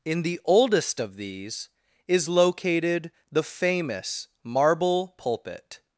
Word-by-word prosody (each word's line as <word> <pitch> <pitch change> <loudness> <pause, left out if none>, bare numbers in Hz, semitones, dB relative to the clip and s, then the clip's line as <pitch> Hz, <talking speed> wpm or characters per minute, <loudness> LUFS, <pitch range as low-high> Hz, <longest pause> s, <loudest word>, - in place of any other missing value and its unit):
In 160 +1 -2
the 170 +1 -3
oldest 205 - +4
of 95 -3 -6
these 100 +1 -9 0.4
is 180 -2 +3
located 170 -1 +2 0.2
the 155 - +1
famous 175 - -3 0.2
marble 175 +8 +2
pulpit. 115 - -7
170 Hz, 110 wpm, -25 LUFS, 140-180 Hz, 0.4 s, oldest